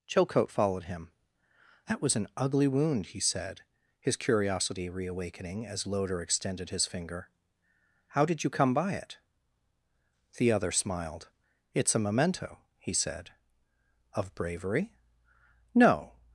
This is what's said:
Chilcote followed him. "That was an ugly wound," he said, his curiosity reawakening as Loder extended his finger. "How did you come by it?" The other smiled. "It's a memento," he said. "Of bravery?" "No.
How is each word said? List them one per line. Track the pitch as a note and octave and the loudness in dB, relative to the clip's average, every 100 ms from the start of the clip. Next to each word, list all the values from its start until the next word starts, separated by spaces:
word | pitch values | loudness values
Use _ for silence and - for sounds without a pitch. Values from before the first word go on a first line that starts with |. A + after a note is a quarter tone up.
| - | 2
Chilcote | - F3+ C3 A2 | 2 4 2 2
followed | - G#2 F#2 | 2 2 0
him. | E2+ F2 E2 _ _ _ _ _ _ _ - | -6 -10 -12 _ _ _ _ _ _ _ -6
"That | A3 | -2
was | C#3+ | 0
an | A#2 G2 - | 0 -4 -2
ugly | C3+ C#3 C#3+ | 0 4 4
wound," | C3+ D#3+ B2 F2 | 4 2 0 -4
he | G2+ | -4
said, | - F#2+ F2+ F2+ _ _ _ _ | -2 -2 -8 -12 _ _ _ _
his | - - | -4 -2
curiosity | - A2 G2+ F#2 - F#2 F2+ | 2 2 2 0 -2 -4 -6
reawakening | F2+ F#2 F2+ F2 - F#2 G2 | -6 -6 -4 -8 -8 -8 -8
as | G#2+ G2+ F#2+ | -6 -6 -2
Loder | G2 F#2+ F2+ | -2 -2 -4
extended | E2+ - G2+ F2+ F2+ | -2 -2 -2 -6 -6
his | F#2 - | -4 -4
finger. | F2+ E2+ F2 - _ _ _ _ _ _ _ _ | -4 -8 -10 -12 _ _ _ _ _ _ _ _
"How | C#3 | 0
did | D3+ D#3+ | 2 2
you | C#3 | -2
come | - C3 | 2 2
by | B2+ F#3+ | 2 -2
it?" | G#2+ - - _ _ _ _ _ _ _ _ _ _ _ - | -6 -10 -20 _ _ _ _ _ _ _ _ _ _ _ 2
The | A#2+ | 2
other | G#2 F#2 | 4 0
smiled. | - G2+ F2+ D#2+ E2 - _ _ _ _ | -2 -2 -4 -6 -10 -16 _ _ _ _
"It's | D3+ B2 A#2 | 0 2 2
a | |
memento," | G#2 A2 E3 F3+ - - _ _ | 2 2 2 0 -8 -12 _ _
he | - | -4
said. | F#2 - D#2+ E2+ _ _ _ _ _ _ _ _ | -2 -4 -6 -14 _ _ _ _ _ _ _ _
"Of | - F#2+ - | -6 -6 -6
bravery?" | E2+ E2+ F#2+ A#2+ G#3+ _ _ _ _ _ _ _ _ | -6 -4 -2 -2 -2 _ _ _ _ _ _ _ _
"No. | A#3+ A#3 D#2+ - - - | 6 8 6 -4 -20 -20